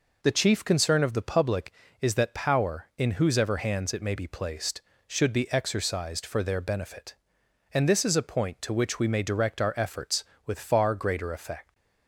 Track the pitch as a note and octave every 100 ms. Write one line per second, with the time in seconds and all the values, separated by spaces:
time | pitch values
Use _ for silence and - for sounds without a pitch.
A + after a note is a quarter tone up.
0 | _ _ C#3+ - G3 G#3+ - E3 - D#3
1 | C#3 A2+ - E3 C3+ G2 - _ - _
2 | B2+ G#2+ A#2 - - C3+ F#2+ D#2+ - -
3 | B2 F#2 D#3+ B2 G#2+ G2 A2+ G2 F#2+ F#2
4 | G#2 G2 F2+ - F2 D#2 - - _ _
5 | _ - C#3+ A#2+ B2 C3+ - A2 - F#2+
6 | E2 E2 - A2+ F#2+ F#2+ F2+ G2+ F2 -
7 | - - _ _ _ _ _ C#3 C#3+ G3
8 | A#3 D#3+ - - F#2+ - - A2+ A#2+ -
9 | A2+ A2 G2+ G2+ A2+ - G#2 A#2 G#2+ -
10 | - - - _ - G2 - A#2 G#2+ G#2
11 | G2+ F2+ F2 E2 - D#2+ - _ _ _